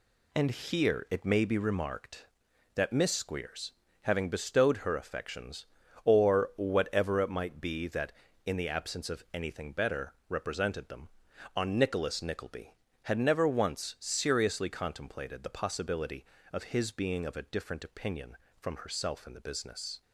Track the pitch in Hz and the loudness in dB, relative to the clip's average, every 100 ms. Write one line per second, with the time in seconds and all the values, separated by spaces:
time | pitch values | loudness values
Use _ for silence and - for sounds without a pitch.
0 | _ _ _ 147 143 123 - 170 127 65 | _ _ _ 0 0 0 -4 2 2 2
1 | - 92 95 104 107 107 107 95 73 58 | -2 -2 4 4 4 2 2 0 -2 -4
2 | - - - _ _ _ _ - 98 131 | -12 -20 -20 _ _ _ _ 0 2 2
3 | 180 - - 73 62 - - _ _ _ | 2 0 -4 -8 -8 -12 -14 _ _ _
4 | - 98 95 92 - 131 135 120 92 76 | 0 2 2 -2 2 6 6 4 -2 -2
5 | - 64 - - 62 71 - _ _ - | -4 -10 -8 -12 -10 -14 -16 _ _ 0
6 | - 107 104 98 98 - 98 95 95 101 | 6 8 8 6 2 -2 2 2 4 2
7 | 98 98 95 92 90 76 85 80 85 85 | 4 2 2 0 -4 -4 -4 -2 -2 -4
8 | 73 - _ _ - 95 82 78 - 90 | -6 -8 _ _ -4 -2 0 -2 -4 -8
9 | 85 82 - 87 82 - 73 71 113 71 | -6 -8 -8 -6 -6 -6 -8 -2 0 -2
10 | 67 _ _ 85 - 78 101 90 - 62 | -6 _ _ -4 -4 0 0 0 -10 -16
11 | 78 - _ - - - 95 104 131 95 | -16 -20 _ -20 -8 -2 0 4 2 2
12 | 76 - 82 78 62 60 - _ _ _ | -2 -2 -4 -6 -10 -14 -16 _ _ _
13 | - 107 131 156 160 123 98 69 - - | -2 2 2 4 2 4 0 0 -10 -8
14 | - - 151 127 107 - 92 - 87 80 | -4 0 2 4 4 2 -4 -2 -4 -4
15 | 71 - 67 65 - - 101 - 87 82 | -12 -10 -10 -8 -10 -4 -4 -4 -2 -2
16 | 78 71 _ - - 92 - 120 110 - | -2 -6 _ -20 -8 -8 -2 -2 -2 -2
17 | 95 90 82 76 73 101 - 82 - - | -2 0 -2 -6 -6 -6 -4 -10 -10 -8
18 | 107 80 62 - _ _ - 78 - - | -6 -6 -8 -16 _ _ -8 -8 -8 -4
19 | 87 73 - 62 73 69 - - - - | -4 -6 -10 -12 -8 -8 -10 -12 -12 -12
20 | _ | _